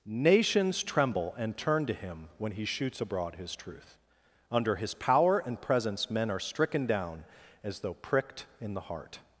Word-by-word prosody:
Nations 185 - +4
tremble 125 - 0
and 110 -3 -4
turn 155 +6 +1
to - - -1
him 85 -6 -12
when 110 -1 -4
he 105 +2 -6
shoots 130 +3 -3
abroad 90 -7 -4
his 85 -2 -8
truth. - - -16 0.5
Under 115 -4 +2
his 110 0 -5
power 180 +9 +5
and 120 -2 -7
presence, 115 -4 0
men 110 -1 -1
are 95 - -3
stricken 155 - 0
down 85 -7 -2 0.4
as - - -7
though - - -4
pricked 135 0 -2
in 105 -3 -8
the 95 - -6
heart. 80 - -11
115 Hz, 170 wpm, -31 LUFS, 95-140 Hz, 0.5 s, power